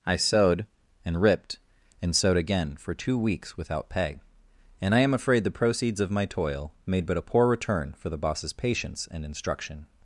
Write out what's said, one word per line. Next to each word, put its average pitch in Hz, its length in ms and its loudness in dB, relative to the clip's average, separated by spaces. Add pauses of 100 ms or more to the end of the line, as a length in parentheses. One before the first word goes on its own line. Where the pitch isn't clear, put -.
I 92 100 2
sewed 95 500 4 (400)
and 85 160 -2
ripped - 380 2 (420)
and 87 140 0
sewed 92 220 4
again 82 400 -2
for - 160 -8
two 131 240 -2
weeks 110 400 -2
without 80 320 -6
pay, 76 300 -2 (600)
and 98 140 2
I 120 40 6
am 135 140 4
afraid 123 300 2
the 92 80 0
proceeds 117 480 0
of 98 100 0
my 101 160 -2
toil 73 480 -4 (120)
made 92 200 0
but 87 120 -2
a 85 40 -2
poor 120 260 4
return 95 500 -2
for - 120 -8
the 78 80 -4
boss's 78 360 -4
patience 98 580 -4
and 80 120 -8
instruction. 76 600 -8 (200)